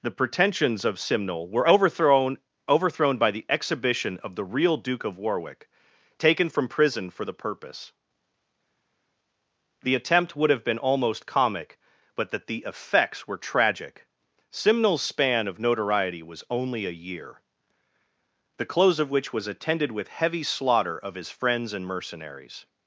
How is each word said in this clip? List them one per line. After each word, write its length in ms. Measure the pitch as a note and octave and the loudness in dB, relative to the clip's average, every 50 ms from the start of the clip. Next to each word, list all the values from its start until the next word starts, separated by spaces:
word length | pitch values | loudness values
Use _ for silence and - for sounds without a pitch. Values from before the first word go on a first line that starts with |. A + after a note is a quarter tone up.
| - | -6
The 80 | B2 | -8
pretensions 720 | - - C3 B2 - - F#3 G3+ F#3+ - D#3 A#2+ A#2 G2+ A#2 | -2 -2 -2 -2 2 2 2 2 4 2 0 0 0 0 0
of 140 | A2+ G2 | -2 -2
Simnel 500 | - - - C3+ G#2+ G2+ F#2+ F2 E2 E2+ | -2 -2 -2 -2 0 0 -4 -4 -6 -6
were 220 | F2+ G2+ A#2+ - D#3+ | -2 -2 2 6 6
overthrown 680 | F3+ G3+ G3 E3+ - - E3 D3 C#3 C3+ C3 C3 C3+ - _ _ _ _ _ | 6 6 6 2 2 2 4 6 6 6 4 0 -4 -6 _ _ _ _ _
overthrown 500 | - C#3+ D#3+ F3+ F3 - - D#3 C#3 C3 | 2 2 4 4 0 0 2 2 2 4
by 120 | A2+ A#2 A2 | 4 2 2
the 160 | G2+ A2 - | 2 -2 -2
exhibition 680 | - C#3 D3+ - - E3 C3 A2 B2 A#2+ - - G#2+ F#2 E2+ - | -2 -2 -2 0 -4 -4 -2 0 0 0 0 -2 -4 -4 -4 -8
of 120 | G#2 F#2 | -8 -6
the 100 | G#2+ G2+ | -6 -8
real 320 | F#2 G#2 C3+ E3 F3 D#3+ | -4 0 2 2 2 2
Duke 260 | C3+ F#2+ B2+ B2+ A#2 - | 0 -2 -6 -6 -4 -4
of 140 | G#2 F#2 | -8 -6
Warwick, 520 | F#2 G2+ A2 G2+ F#2 E2 D2 C#2 _ - _ _ _ _ _ _ _ _ _ _ | -4 -4 -2 -2 -2 -4 -8 -14 _ -20 _ _ _ _ _ _ _ _ _ _
taken 320 | _ - D#3+ E3 - F3+ D#3+ | _ 2 2 4 4 0 0
from 180 | - D3+ C3+ | 0 -2 -2
prison 440 | A#2+ - - D3+ D3 - A2 F#2+ F2+ | -2 2 2 2 2 2 -4 -8 -8
for 120 | - - | -8 -8
the 120 | G2+ F#2+ F2 | -8 -8 -8
purpose. 580 | - - G#2+ G2+ _ D#2 C#2+ - - - - _ _ _ _ _ _ _ _ _ _ _ _ _ _ _ _ _ _ _ _ _ _ _ _ _ _ _ _ _ _ _ _ _ _ _ _ _ _ - | -8 -8 -8 -8 _ -12 -14 -14 -16 -18 -18 _ _ _ _ _ _ _ _ _ _ _ _ _ _ _ _ _ _ _ _ _ _ _ _ _ _ _ _ _ _ _ _ _ _ _ _ _ _ -2
The 120 | C3 C3 | -2 -2
attempt 420 | B2 - - E3+ F3 F3 E3+ - | -2 0 2 2 2 2 0 0
would 140 | C#3+ D3+ D3 | 2 4 4
have 140 | C#3+ B2 A2 | 4 4 2
been 140 | A#2+ A2+ A2+ | -2 -2 0
almost 460 | - C3 C#3 C3+ B2+ A2+ G#2+ - - | 2 0 2 2 2 0 -2 -2 -10
comic 540 | - - C#3 B2+ A2+ G2+ E2+ D#2 _ - _ _ _ _ _ _ _ _ | -2 2 2 2 2 0 -4 -8 _ -18 _ _ _ _ _ _ _ _
but 140 | - A2 - | -6 -4 -4
that 160 | - G2+ _ | -4 -8 _
the 180 | - A2+ A2+ - | -6 -8 -6 -6
effects 600 | G#2+ - - - - - F3+ B2+ - - - - | -10 -10 -10 -6 2 2 2 2 2 -4 -14 -8
were 120 | - G2+ F2 | -8 -8 -8
tragic. 680 | - - - C3 A2+ G#2+ G2 - E2 C#2 _ - _ _ _ _ _ _ _ _ _ _ | -8 -2 2 4 4 4 2 -2 -10 -14 _ -20 _ _ _ _ _ _ _ _ _ _
Simnel's 500 | - - - G3 A3+ A#3 A3+ G#3 F3 C#3 | -12 0 2 4 4 6 4 4 2 2
span 460 | - - - - C#3 C3 B2 A#2 G#2+ | -2 -4 0 0 2 2 2 2 0
of 120 | G2+ F2 G2+ | -2 -4 0
notoriety 600 | A2+ A#2+ A#2+ A2 G#2 G2+ G#2 G#2 F#2+ F#2 F2+ E2+ | 0 2 2 2 2 2 2 2 2 0 -4 -8
was 220 | D#2+ D#2+ E2+ - - _ | -12 -12 -14 -16 -8 _
only 340 | B2 B2 B2+ C3 B2 A2+ G2+ | -4 -2 -2 -4 -4 -4 -4
a 60 | F2+ | -6
year, 500 | F2 E2 E2+ F2+ F2+ E2 D2 B1+ - _ _ _ _ _ _ _ _ _ _ _ _ _ _ _ _ _ _ _ _ _ _ _ _ | -6 -8 -10 -10 -10 -10 -10 -14 -18 _ _ _ _ _ _ _ _ _ _ _ _ _ _ _ _ _ _ _ _ _ _ _ _
the 80 | - A#2+ | -10 -8
close 340 | - - E3+ F#3+ F#3+ E3+ D3 | -2 2 4 4 4 4 2
of 100 | D3+ C3+ | 0 0
which 240 | C#3 C#3 C3+ - - | 0 -2 -2 -2 -6
was 140 | A2 G2+ | -4 -4
attended 440 | G#2 F#2+ _ - D#3 E3 D#3+ D3+ C3 | -4 -8 _ -4 -2 0 0 0 -2
with 180 | A2+ G#2+ F#2+ - | -2 -6 -6 -6
heavy 340 | - - E3 E3+ E3 F3 - | -4 -2 -2 -2 -2 -4 -4
slaughter 560 | - - - C3+ C3 A#2+ A2+ F#2+ F2 E2 D#2+ | -6 -6 -2 2 4 4 4 2 0 -4 -6
of 160 | - G2 F2 | -8 -10 -10
his 160 | F#2 F2 - | -10 -12 -12
friends 420 | - _ B2+ B2 A#2+ A#2+ A#2+ A2 G#2 | -10 _ -2 -2 0 0 -4 -6 -6
and 140 | G2 F#2 | -8 -6
mercenaries. 800 | F#2 F#2 F2+ - - - D#2+ D#2+ D2+ C#2+ C#2 C2 A#1+ - - - _ _ _ _ | -6 -6 -6 -8 -10 -12 -12 -12 -14 -14 -16 -18 -18 -18 -20 -20 _ _ _ _